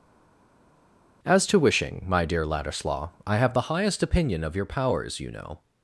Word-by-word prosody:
"As 190 +2 +5
to 205 - +5
wishing, 130 - +2
my 90 -2 +2
dear 80 0 -1
Ladislaw, 75 -2 -4 0.2
I 105 +1 0
have 125 +2 +3
the 125 0 0
highest 195 +3 0
opinion 150 - 0
of 80 +3 -6
your 100 0 -2
powers, 130 -2 -2
you - - -9
know. - - -14
125 Hz, 165 wpm, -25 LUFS, -, 0.2 s, As